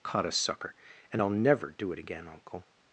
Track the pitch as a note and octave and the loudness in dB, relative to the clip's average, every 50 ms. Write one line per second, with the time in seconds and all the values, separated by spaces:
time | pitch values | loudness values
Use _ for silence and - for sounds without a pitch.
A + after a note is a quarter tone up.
0 | _ - - A2 F2 E2+ - - - - E2 - - - - - - - - - | _ 0 0 0 0 2 0 0 0 -2 -2 -4 -6 -10 -10 -12 -20 -20 -20 -20
1 | - - - A2+ G#2 G2 G2+ G#2 A2+ C3+ D3 A#2+ E2 C#2+ D#2+ - G#2+ F#2 E2 D#2+ | -14 -4 0 2 2 2 4 4 6 6 6 4 2 -10 -6 -4 -4 -4 -4 -6
2 | D#2+ - F2+ D#2+ E2 E2 D#2+ D#2+ _ - - F2 F2+ _ _ _ _ _ | -6 -10 -10 -10 -10 -14 -16 -16 _ -12 -12 -12 -12 _ _ _ _ _